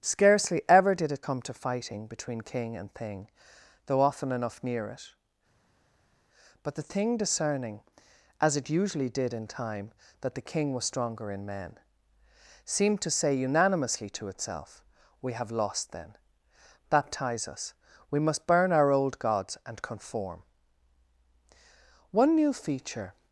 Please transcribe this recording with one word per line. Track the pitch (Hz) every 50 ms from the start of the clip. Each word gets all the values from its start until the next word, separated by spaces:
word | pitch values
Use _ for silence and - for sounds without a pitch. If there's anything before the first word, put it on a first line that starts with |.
| -
Scarcely | - - - 202 202 208 202 - - 175 156 -
ever | - 175 190 185 196 190
did | 170 170 143
it | 143 135
come | - - 135 127
to | - - 123
fighting | - - 131 127 123 117 - 110 104 110
between | 110 117 - - - 120 113
King | 110 - - 127 117 113 113
and | 92 98 101 _
Thing, | - 117 107 101 95 101 _ _ _ - - - - - _ _ _ _
though | - 139 135
often | 139 143 139 - 147 131
enough | 127 123 120 117 - - -
near | 127 120 117 104
it; | 104 117 - - - _ _ _ _ _ _ _ _ _ _ _ _ _ _ _ _ _ _ _ _ _ _ _ _ _ _ - - _ _ _
but | 147 -
the | -
Thing | 143 - - 196 208 233 240
discerning, | 220 208 - - - 165 151 143 135 127 110 104 104 _ _ _ - _ _ _ _ _ _ _ _
as | 151 156 143
it | 147 127 -
usually | 151 170 202 196 - 151 135 123
did | - 135 127 120
in | 120 113 110
time, | 101 - - 120 110 107 101 101 110 _ _ - - _ _
that | - 131 -
the | 131
King | - - - 165 147 143
was | 131 123 -
stronger | - - 131 120 117 113 110 113 104
in | 101 98 101
men, | 101 101 98 92 - - - _ _ _ _ _ _ _ _ _ _ _ _ - - - - _
seemed | - - - 202 208 208 196
to | - 165
say | - - - 147
unanimously | 139 131 131 131 139 160 180 196 196 165 135 113 - - 110 98
to | - - 110
itself, | 98 92 - - 110 95 76 - - - - _ _ _ _ _ _ _ _
"We | - 131 117
have | 117 120 107
lost, | 113 113 107 98 - - - _
then; | - 85 80 104 107 _ _ _ _ _ _ _ _ _ - - - _ _ _
baptize | - 147 - - - - 139 123 117 113 -
us, | - 69 - - - _ _ _ _ - - - _
we | - 147
must | 151 156 147 - _
burn | - 170 175 185 185
our | 170 156 143 139
old | 139 135 135 135 - _
gods | - 113 110 98 95 - - - _
and | - 113 -
conform." | - - 117 101 - - - 113 98 92 85 85 - _ _ _ _ _ _ _ _ _ _ _ _ _ _ _ _ _ _ _ _ _ - _ - - _ _ _ _ _ _ _ _
One | - 208 262 302 330
new | 320 302 294
feature | 254 - - - 143 127 _ - - 117 98 98 - _ _ _